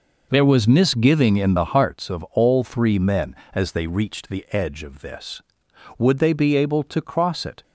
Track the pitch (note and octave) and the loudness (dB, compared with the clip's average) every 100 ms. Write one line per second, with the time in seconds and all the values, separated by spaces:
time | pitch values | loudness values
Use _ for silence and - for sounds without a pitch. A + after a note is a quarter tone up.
0 | _ _ _ C3+ C#3+ C3 G#2+ C#3+ F#3+ A#2 | _ _ _ 2 4 4 4 4 2 2
1 | A#2+ D#3 A#2+ G2+ G2 F2+ E2 C#3 G#2+ - | 2 4 2 2 2 0 0 0 0 -4
2 | - F2 D#2+ - A#2+ C3 A#2 B2 A#2 G2+ | -10 -10 -4 0 2 2 -2 -2 0 2
3 | F#2+ G2 D2+ - - F#2 F#2+ F2 E2 F2+ | 0 0 -4 -10 -10 -6 -4 -4 -4 -4
4 | A2 - - F#2+ - G#2 E2 D2 D2 C2+ | -6 -8 -10 -10 -6 -6 -6 -8 -16 -16
5 | C#2+ A#1+ - - _ _ _ _ - - | -16 -14 -16 -18 _ _ _ _ -20 -2
6 | A#2+ C3+ D#3+ D3+ D3 C#3+ D3 D3+ C#3+ D#3+ | 0 2 0 0 0 0 0 -2 -4 -8
7 | - - F3 E3 - - _ | -6 -4 -2 -4 -12 -14 _